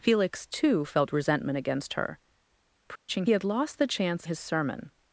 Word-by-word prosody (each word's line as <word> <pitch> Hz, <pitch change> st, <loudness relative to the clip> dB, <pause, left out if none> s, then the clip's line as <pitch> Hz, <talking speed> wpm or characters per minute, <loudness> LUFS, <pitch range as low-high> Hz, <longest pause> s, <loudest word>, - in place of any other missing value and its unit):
Felix, 215 Hz, -6 st, +2 dB
too, 260 Hz, -, +3 dB
felt 145 Hz, -1 st, +1 dB
resentment 145 Hz, -1 st, +1 dB
against 135 Hz, +1 st, -3 dB
her, -, -, -3 dB, 0.7 s
preaching 190 Hz, -, -4 dB
he 230 Hz, -, +3 dB
had 200 Hz, -3 st, +4 dB
lost 250 Hz, +10 st, -1 dB
the 290 Hz, -, +4 dB
chance 175 Hz, -8 st, -1 dB
his 165 Hz, -1 st, -5 dB
sermon. 155 Hz, -4 st, -3 dB
170 Hz, 165 wpm, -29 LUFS, 145-215 Hz, 0.7 s, had